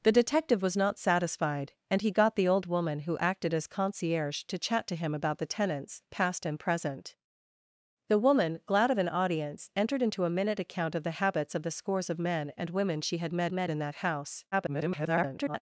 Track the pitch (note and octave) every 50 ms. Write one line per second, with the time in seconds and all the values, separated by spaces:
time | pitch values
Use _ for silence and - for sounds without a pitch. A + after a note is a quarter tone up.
0 | - A3 G#3+ A#3+ A#3 - C#4+ D#4+ D#4+ - B3 G3 F#3+ F#3 F3+ G3+ G3 G3+ - -
1 | - G3 F3 F3 F3+ E3 - - E3+ D3+ D3 C#3+ C#3 - _ _ _ _ F#3+ G3
2 | G3+ A3 F3+ - G#3+ A3 - - F#3 F3+ F#3 G3 F3+ F3 F3 F3 E3+ E3 D3+ D3
3 | D3 E3+ E3 - E3+ F3 F#3+ _ - E3 E3 D#3+ D#3 - - - F#3+ G3 - -
4 | E3+ E3 E3 E3 D3+ C#3+ C#3 - - - - - - - A#3 A3+ - - F#3 D#3+
5 | E3+ D3+ D3+ D3 D#3+ D#3 D3+ - D#3+ - - - G#3 F#3+ D#3 C#3 - - - -
6 | _ _ - - F#3+ F3+ F3 - - E3+ D3+ D3+ - F#3+ E3+ E3+ - D3+ C#3 C3
7 | - - - _ _ _ _ _ _ _ _ _ _ _ _ _ _ _ _ _
8 | _ _ G#3+ G#3 A3 C4 C#4+ C4 F3+ D#3+ E3 E3 _ - G3 G3+ A3+ B3+ C4 G#3
9 | F3+ F3 - F3 F#3 F3+ E3+ D#3 D3+ D3 D3 - - - _ G3 G#3 A3+ C#4 C4
10 | B3 A3 - - F3+ E3+ E3+ F#3 G3+ G#3 G#3+ G3+ F3+ - - F#3 E3+ D#3+ D#3 E3
11 | D3+ E3+ D#3 - G3 G3 F#3 E3 D3 - - E3 D#3 E3 - - _ - G3 F#3+
12 | F3+ - E3 E3 E3+ F3 F3 D#3+ D3 C#3+ - - E3+ E3 E3 F#3+ G3+ F#3+ D#3+ D3+
13 | D3+ - F3 E3 E3+ E3 F3 F3 F3 E3+ F#3 F#3 F#3 E3 D#3 D3+ D3+ D3 C#3+ -
14 | - F3+ D#3+ C#3+ C#3+ - - - - _ F#3+ G3 - D#3 C#3+ C#3+ C#3 E3+ F#3+ D3
15 | D3+ D#3 E3 E3+ E3+ C#3 - - C#4+ C#4 - - _ _ _